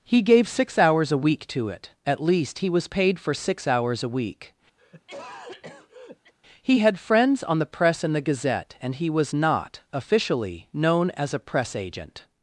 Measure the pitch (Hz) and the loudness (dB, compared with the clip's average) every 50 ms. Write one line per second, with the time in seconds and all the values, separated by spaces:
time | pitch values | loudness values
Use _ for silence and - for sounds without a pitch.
0 | _ - 240 247 202 220 233 240 226 - - - - - - - 180 160 160 160 | _ 2 2 2 6 8 6 6 6 2 0 -2 -2 0 2 4 4 4 4 2
1 | 160 135 156 135 139 156 151 - - - - 139 113 104 90 - - - _ _ | 2 0 0 0 2 0 0 0 -4 -8 -6 -4 -4 -4 -6 -10 -16 -20 _ _
2 | _ 143 143 - 151 165 185 180 143 - - - 190 190 170 175 - - - 196 | _ -4 -2 0 0 0 2 2 0 -4 -6 -4 -4 0 0 -2 -2 -2 -2 0
3 | 190 185 196 165 - 156 143 - - - 185 - - 151 127 120 120 120 123 113 | 0 0 0 0 -4 -4 -4 -2 -2 -4 -4 -2 -2 0 0 0 0 0 -2 -4
4 | - 120 117 131 120 98 - _ - - _ _ _ _ _ _ _ _ - - | -4 -4 -4 -4 -4 -4 -6 _ -20 -20 _ _ _ _ _ _ _ _ -20 -20
5 | _ _ - 554 - - - - 740 480 - - - - - 285 - _ _ - | _ _ -18 -16 -16 -16 -16 -16 -16 -16 -18 -16 -16 -18 -18 -18 -20 _ _ -20
6 | 508 453 - _ _ - _ _ _ - - _ _ - 262 240 214 214 202 - | -20 -20 -20 _ _ -20 _ _ _ -20 -20 _ _ 2 4 6 6 4 2 2
7 | - - 220 220 247 269 277 247 - - 160 160 151 - - - 175 165 165 - | -2 2 4 4 4 4 2 0 0 -2 0 0 0 -2 -2 2 2 2 2 2
8 | - 160 151 151 135 160 143 120 - 135 117 95 - _ - _ - 127 131 135 | -2 -2 -2 0 0 -2 -2 0 0 -2 -2 -2 -4 _ -16 _ -8 -8 -6 -4
9 | 170 160 156 156 151 - - 147 156 160 143 98 - - - - _ _ - 135 | -4 0 0 0 0 0 0 0 2 2 0 0 -2 -8 -16 -20 _ _ -10 -10
10 | - - 214 220 - - 165 123 107 95 87 85 - _ - 147 156 165 170 170 | -2 0 0 0 2 0 -2 -2 -2 -6 -8 -12 -16 _ -4 0 2 2 4 2
11 | 175 180 - - 143 135 - 139 _ - - 143 120 - - 117 98 90 82 90 | 2 0 -2 -4 -4 -4 -4 -6 _ -2 -2 -2 -2 -2 -6 -8 -8 -8 -10 -12
12 | 80 76 _ - - _ _ _ | -14 -14 _ -20 -20 _ _ _